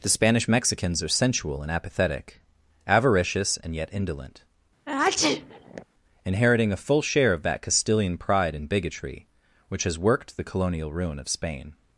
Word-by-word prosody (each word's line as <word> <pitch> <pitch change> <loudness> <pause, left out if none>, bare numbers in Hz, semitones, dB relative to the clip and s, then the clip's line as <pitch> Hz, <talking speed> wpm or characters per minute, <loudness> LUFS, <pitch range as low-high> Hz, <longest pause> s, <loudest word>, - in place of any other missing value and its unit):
The 100 - -3
Spanish 110 +4 +4
Mexicans 90 -8 +1
are - - -4
sensual 95 - +1
and 75 - -9
apathetic, 85 0 -3 0.5
avaricious 90 +2 +3
and 80 0 -10
yet 80 0 -7
indolent, 80 -10 -8 1.8
inheriting 115 +3 +3
a 95 -1 -5
full 145 +2 +3
share 145 -3 +3
of 80 -5 -4
that - - -2
Castilian 105 -6 +2
pride 85 0 0
and 75 -1 -10
bigotry 100 -5 -5 0.4
which - - -3
has - - -3
worked - - 0
the - - -7
colonial 85 -5 -4
ruin 85 -3 -5
of 65 - -10
Spain. 75 -1 -6
90 Hz, 145 wpm, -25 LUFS, 80-110 Hz, 1.8 s, Spanish